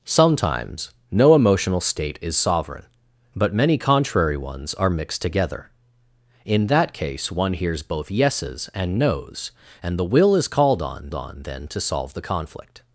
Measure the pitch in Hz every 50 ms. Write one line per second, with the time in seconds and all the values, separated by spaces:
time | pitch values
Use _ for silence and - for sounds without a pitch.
0 | _ - - - 160 165 156 - - 82 65 60 57 50 - - - - _ _
1 | _ _ 95 101 131 147 160 151 123 101 98 95 - 98 92 90 - - - -
2 | 78 73 71 - - 85 80 - - 101 87 80 76 73 - - - _ _ _
3 | _ _ _ _ _ _ _ 95 101 - 98 107 131 165 160 - - 143 139 139
4 | 143 - - 101 82 78 73 69 67 67 67 65 71 76 - - 95 95 90 78
5 | 76 - - - - 90 82 98 92 - 67 - - _ _ _ _ _ _ _
6 | _ _ _ _ _ _ _ _ _ - 107 107 104 104 143 156 170 - - -
7 | - 71 67 - - - 82 87 95 95 92 85 92 85 82 76 - _ 85 76
8 | 76 - 95 113 135 143 - - 85 67 64 - - - - 101 92 90 92 110
9 | 147 139 90 69 65 - - - - - _ _ _ - - - - 87 87 85
10 | 90 87 110 147 190 202 196 185 139 - - 143 143 139 127 85 80 64 65 67
11 | 71 71 71 73 65 67 - 71 71 73 67 67 71 71 - 98 - - - 69
12 | 65 65 - - - - 98 85 78 - - - - _ _ - _ _